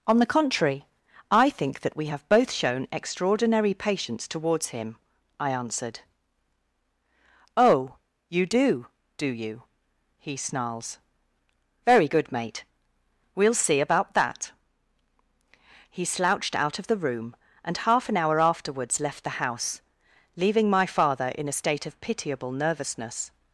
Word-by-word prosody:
"'"On 220 +1 +6
the 240 - +6
contrary, 240 - +1 0.4
I 260 - +7
think 145 - -5
that - - -4
we 155 -1 -5
have 145 -2 -8
both 225 +5 +5
shown 125 +1 -1
extraordinary 210 +5 +1
patience 190 - -4
towards 160 0 -1
him," 115 -2 -9 0.4
I 140 -1 -1
answered. 120 -2 -5 1.5
"'"Oh, 185 - +5 0.3
you 180 +2 +1
do, 225 - +2 0.3
do 150 - -2
you?" 115 -2 -7 0.5
he 145 - -9
snarls. 120 -4 -5 0.9
"Very 240 -9 +7
good, 150 -1 0
mate. 115 -3 -6 0.7
We'll 215 +5 +4
see 140 - +4
about 145 - +1
that!" - - 0 1.4
He 180 - -6
slouched 180 +2 +1
out 150 +7 -1
of 195 - -11
the 230 -2 +1
room, 120 - -5 0.3
and 170 +1 -4
half 240 +2 +2
an 205 - +1
hour 155 -1 +2
afterwards 150 -6 +1
left 145 -1 -5
the - - -5
house, - - -3 0.5
leaving 210 +4 +2
my 190 -1 +4
father 135 -6 +1
in 150 +2 -6
a 140 - -1
state 150 -2 -2
of 155 - -12
pitiable 145 - -6
nervousness. 140 -5 -4
155 Hz, 135 wpm, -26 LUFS, 130-205 Hz, 1.5 s, I